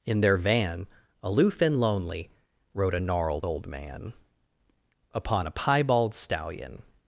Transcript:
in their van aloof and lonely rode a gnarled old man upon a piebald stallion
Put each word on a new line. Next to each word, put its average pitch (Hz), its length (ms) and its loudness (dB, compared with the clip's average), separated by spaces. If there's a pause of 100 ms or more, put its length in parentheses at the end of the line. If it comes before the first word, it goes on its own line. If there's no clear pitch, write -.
in 107 160 0
their 98 160 6
van 92 500 0 (360)
aloof 139 380 2
and 156 180 2
lonely 90 500 -2 (440)
rode 95 220 0
a 87 60 -2
gnarled 85 480 -2
old 82 240 -4
man 71 460 -12 (1000)
upon 101 320 -2
a 80 60 -6
piebald 131 640 2
stallion 80 680 -4 (260)